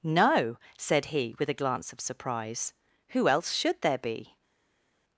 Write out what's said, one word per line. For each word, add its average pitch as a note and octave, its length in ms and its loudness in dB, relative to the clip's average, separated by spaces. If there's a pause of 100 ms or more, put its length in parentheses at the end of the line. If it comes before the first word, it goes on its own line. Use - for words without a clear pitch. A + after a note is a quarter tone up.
"No," E3 540 4 (220)
said D3+ 340 0
he, B2 240 -2
with D3 100 0
a C#3+ 140 -4
glance B2+ 320 -4
of - 80 -14
surprise: A#2 720 -6 (360)
"who B3 180 2
else C#3+ 260 2
should - 280 -2
there C#3 180 0
be? A2+ 360 -8 (840)